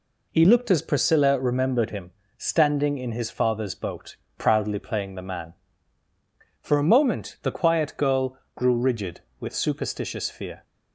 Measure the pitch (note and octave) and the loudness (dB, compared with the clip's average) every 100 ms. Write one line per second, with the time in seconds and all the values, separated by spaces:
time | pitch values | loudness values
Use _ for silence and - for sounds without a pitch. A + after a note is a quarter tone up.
0 | _ _ _ D#3+ E3 A#3+ - E3 - C#3 | _ _ _ 4 6 4 4 0 2 -2
1 | - D#3 C#3 C3+ C3 B2+ C3 B2 G#2+ G2+ | 2 2 4 2 0 0 0 0 0 -4
2 | F2+ _ _ _ - - D3 D3 C#3+ C#3+ | -10 _ _ _ -4 2 2 2 -2 -2
3 | B2+ A2 A2+ - A2+ G#2+ G#2 - G#2 F2 | -4 -4 -6 0 0 0 -4 -4 -6 -6
4 | - - _ _ B2 A2 G#2 G2+ - G#2+ | -12 -20 _ _ 2 2 0 -6 -4 -4
5 | G2 F#2+ F#2 F2+ E2 - _ _ _ _ | -4 -8 -6 -8 -8 -16 _ _ _ _
6 | _ _ _ _ _ _ - D3 D3 A#3+ | _ _ _ _ _ _ -2 0 4 4
7 | C#4+ C3 - - A2+ - E3 E3 D3+ - | 4 -2 -6 -6 -6 0 0 0 -2 -2
8 | C#3 C3+ C3 - _ - B2+ A#2+ B2+ A2+ | 0 2 -2 -6 _ -2 0 2 0 0
9 | F#2+ E2 _ _ A#2 - D3+ C#3+ B2 - | -6 -8 _ _ -8 -4 -4 -4 -6 -6
10 | A#2 G#2+ - - F#2 E2 _ _ _ | -8 -6 -10 -8 -10 -10 _ _ _